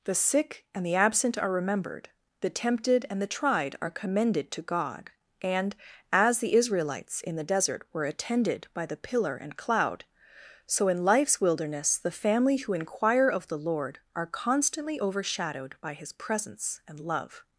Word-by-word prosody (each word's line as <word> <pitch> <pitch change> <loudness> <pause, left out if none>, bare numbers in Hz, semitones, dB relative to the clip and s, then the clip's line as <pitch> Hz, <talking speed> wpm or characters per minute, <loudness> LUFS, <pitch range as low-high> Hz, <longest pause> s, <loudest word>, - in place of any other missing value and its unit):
The 190 - -2
sick 285 - +3
and 195 - -5
the 175 0 0
absent 220 +5 +4
are 195 - 0
remembered, 185 +1 -3 0.3
the - - 0
tempted 240 +2 +1
and 200 -1 -5
the 200 - -1
tried 225 - 0
are 165 - -4
commended 205 -3 0
to 160 - -6
God, 175 +1 -4 0.3
and, 185 +2 -1 0.4
as 235 +4 +6
the 230 - +1
Israelites 185 - +1
in 175 - -7
the 160 - -4
desert 195 +4 +1
were 155 -3 -2
attended 235 +10 -1
by 170 -2 -5
the 150 - -7
pillar 245 - -2
and - - -13
cloud, - - 0 0.6
so 200 - +2
in 180 -1 +1
life's 270 +9 +6
wilderness 160 -5 +2
the 175 -1 -5
family 245 +6 +3
who 260 -7 -4
inquire 220 +10 +3
of 185 -6 -2
the 160 -4 -6
Lord 150 -4 -4 0.2
are 170 -1 -2
constantly 285 - 0
overshadowed 185 -9 -3
by 160 -2 -7
his 150 0 -12
presence 215 -2 -4
and 155 -2 -16
love. 170 - -5
195 Hz, 165 wpm, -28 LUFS, 165-235 Hz, 0.6 s, as